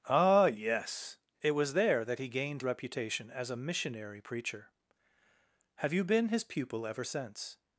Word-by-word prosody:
"Ah, 195 +2 +8
yes! 115 -4 -1 0.2
It 150 - +4
was 145 -2 +1
there 190 - +4
that 125 +1 -3
he 130 - -5
gained 135 +2 -3
reputation 120 -3 -3
as 125 0 -6
a 125 - -4
missionary 120 -9 -4
preacher. 115 -1 -7 1.1
Have 150 +1 -2
you 195 +2 +2
been 225 +4 +4
his 230 0 0
pupil 120 - -5
ever 115 +3 -5
since?" 125 -5 -6
130 Hz, 155 wpm, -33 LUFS, 115-160 Hz, 1.1 s, Ah